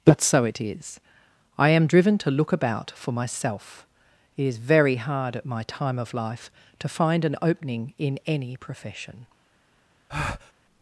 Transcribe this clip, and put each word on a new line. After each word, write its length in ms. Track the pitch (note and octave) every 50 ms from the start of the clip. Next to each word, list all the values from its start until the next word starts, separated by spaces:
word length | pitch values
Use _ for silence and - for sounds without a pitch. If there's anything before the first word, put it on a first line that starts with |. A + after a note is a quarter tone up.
| _
"But 160 | E3 D3 -
so 240 | - - - C#3 A#2+
it 140 | A2+ G#2+ -
is, 400 | A#2+ G#2 F#2+ D#3+ - - - - _ _ _ _ _ _ _ _ _ _ _
I 120 | - C#3 D3+
am 180 | D#3+ E3 E3
driven 300 | D3 E3+ F3+ F3 G#3+ G#3 G3+
to 120 | - D3
look 200 | C3+ C#3 D3+ -
about 400 | F#3+ D#3+ - A#2+ A2 G#2+ - - -
for 160 | - - -
myself. 760 | A#2+ A#2+ A#2+ A#2 - - - B2 G#2 F#2+ - - - - - _ _ _ _ _ _ _ _ _ _
It 80 | - C#3
is 120 | C3+ A#2+
very 380 | A2 A#2 B2+ D#3+ D#3 D3 C#3 B2+
hard 400 | A#2+ A2+ C#3+ C#3+ C3+ C3 B2 A#2
at 100 | A#2 -
my 180 | C3+ A#2+ A2+ A2
time 360 | - - - D3 C3+ B2+ B2
of 140 | A#2 - -
life 360 | B2 A2+ A2 A#2+ - - - _ _ _ _ _ _
to 80 | - D3+
find 340 | - - E3+ D#3+ E3 E3+ D#3+
an 120 | D#3 C#3+ -
opening 520 | E3+ E3 E3+ - D#3+ C3+ A#2+ A#2 A2+ C#3 - -
in 200 | D#3 C#3 C3+ - _
any 320 | - D#3 C#3+ C3 B2 B2+
profession. 680 | - - - C3+ - - G#2+ G2+ - - - - A2+ A#2+ _ _ _ _ _ _ _ _ _ _ _ _ _ _ _ _ _ - D3 - - - - - _ _ _ _ _ _ _